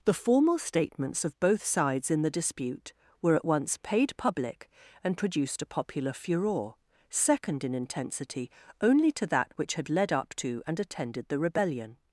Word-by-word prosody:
The 210 Hz, -, +4 dB
formal 275 Hz, -, +5 dB
statements 155 Hz, -, -1 dB
of 160 Hz, -4 st, -5 dB
both 200 Hz, +4 st, +4 dB
sides 135 Hz, 0 st, +2 dB
in 155 Hz, -2 st, +2 dB
the 155 Hz, -, +1 dB
dispute 140 Hz, -6 st, -3 dB, 0.3 s
were 165 Hz, -2 st, +5 dB
at -, -, 0 dB
once 155 Hz, -3 st, +1 dB
paid 225 Hz, +6 st, +2 dB
public -, -, -3 dB, 0.3 s
and 185 Hz, -1 st, -1 dB
produced 150 Hz, -11 st, -1 dB
a -, -, -4 dB
popular 135 Hz, -2 st, -4 dB
furore, 180 Hz, +9 st, -2 dB, 0.3 s
second 200 Hz, -, +2 dB
in 130 Hz, -1 st, -2 dB
intensity 130 Hz, 0 st, -5 dB, 0.3 s
only 285 Hz, +9 st, +6 dB
to 215 Hz, -7 st, -3 dB
that 165 Hz, -, +1 dB
which 155 Hz, -, -2 dB
had 160 Hz, -4 st, -6 dB
led 190 Hz, +6 st, +2 dB
up 135 Hz, -, -1 dB
to 120 Hz, -3 st, -4 dB
and 160 Hz, +3 st, -4 dB
attended 125 Hz, -, -5 dB
the 145 Hz, -, -2 dB
rebellion. 155 Hz, -, -1 dB
160 Hz, 170 wpm, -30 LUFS, 135-200 Hz, 0.3 s, only